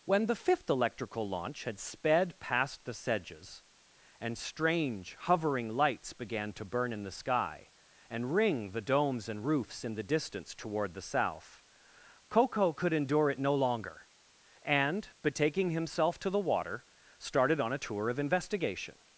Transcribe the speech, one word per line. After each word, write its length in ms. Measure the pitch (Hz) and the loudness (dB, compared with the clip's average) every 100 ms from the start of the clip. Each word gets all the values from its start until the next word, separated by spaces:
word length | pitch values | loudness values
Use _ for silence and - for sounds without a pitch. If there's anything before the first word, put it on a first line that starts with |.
When 220 | - 196 | 4 2
the 100 | 220 | 4
fifth 320 | 233 - 370 - | 2 2 2 4
electrical 600 | 135 117 - 117 117 104 | 4 2 0 -6 -2 -2
launch 360 | 92 90 147 | -2 -4 -6
had 120 | - 104 | -8 -8
sped 640 | - - 156 160 185 - | -10 -2 4 4 4 -4
past 460 | - 123 135 - | -2 0 0 -4
the 80 | - | -10
sedges, 680 | 113 - 110 87 78 - - _ _ _ _ - - | -6 -2 -2 -2 -16 -16 -20 _ _ _ _ -20 -10
and 160 | 117 | -8
strange, 800 | 117 - - 160 170 147 104 90 | -6 -8 -2 0 2 0 -4 -10
hovering 560 | - - 175 156 131 113 | -8 2 2 4 0 -2
lights 440 | 117 147 117 - | 2 2 2 -10
began 400 | - 113 110 104 | -10 -6 -4 -4
to 120 | - | -6
burn 260 | 101 123 123 | -4 -2 -2
in 120 | 107 | -4
the 80 | 101 | -6
sky, 580 | - - 123 90 76 - _ _ - - | -8 -2 0 0 -6 -18 _ _ -20 -10
and 240 | 113 123 | -6 0
ring 380 | 175 220 139 101 | 2 2 0 -2
the 100 | 107 | -6
domes 480 | 104 139 147 123 107 | 0 2 2 -2 -4
and 160 | 104 | -4
roofs 400 | 123 156 107 - | 0 0 -2 -8
in 80 | 120 | -6
the 160 | 107 98 | -6 -2
distance 460 | 156 - 98 80 | -2 -2 -10 -10
toward 400 | - 110 104 101 | -12 -4 -2 -2
the 120 | 85 - | -6 -4
south, 540 | 131 101 78 - - _ _ - - - - _ | 0 0 -2 -14 -20 _ _ -20 -20 -20 -20 _
Coco 440 | 220 254 214 185 | 2 4 4 2
could 200 | 151 175 | 2 0
endure 360 | 160 135 151 147 | 2 2 4 4
it 80 | 135 | 2
no 160 | 139 | 2
longer, 540 | 143 131 117 101 78 - _ _ _ _ - | 4 2 0 -4 -12 -20 _ _ _ _ -12
and, 460 | 139 143 139 190 - - | 0 2 2 -2 -6 -2
betaking 480 | 151 - 151 170 185 | -2 2 2 4 0
himself 480 | 165 165 - 160 - | 0 -2 2 2 0
to 140 | 196 | -2
the 80 | 202 | 0
water, 440 | 175 101 80 110 - _ - - | 2 0 0 -6 -10 _ -20 -14
started 420 | - 143 127 156 | 0 2 4 4
on 100 | 117 | 0
a 60 | |
tour 340 | 139 - 104 110 | -2 -4 -2 0
of 120 | 123 | 0
investigation. 800 | 143 180 - 202 139 90 - 71 _ | 2 0 0 -2 -2 -2 -10 -14 _